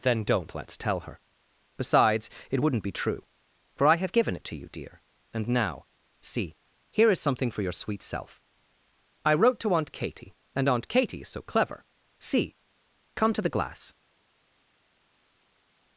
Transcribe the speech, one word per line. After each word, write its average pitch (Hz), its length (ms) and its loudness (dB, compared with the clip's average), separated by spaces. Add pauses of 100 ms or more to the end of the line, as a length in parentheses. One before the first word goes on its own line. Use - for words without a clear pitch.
"Then 113 220 0
don't 98 320 0
let's - 220 -6
tell 95 240 0
her. - 180 -14 (580)
Besides, 113 520 4 (200)
it 131 120 0
wouldn't 131 240 2
be 101 80 -2
true, - 320 -2 (520)
for 139 120 2
I 160 100 6
have 175 160 -4
given 160 220 2
it 82 100 -10
to - 120 -8
you, 69 140 -12
dear. - 300 -14 (320)
And 110 140 -2
now, 104 380 -2 (360)
see, 92 340 -2 (360)
here 220 200 4
is 175 100 2
something 127 300 0
for - 100 -6
your 92 120 0
sweet - 300 -4
self. - 380 -6 (840)
I 156 80 4
wrote 214 280 4
to 208 120 2
Aunt 156 200 0
Katie, - 420 -8 (200)
and 135 120 2
Aunt 123 220 0
Katie 226 320 0
is - 80 -8
so - 120 -4
clever. - 440 -4 (340)
See! - 360 0 (600)
come 220 180 2
to - 80 -2
the 180 80 -2
glass." - 440 -4 (2000)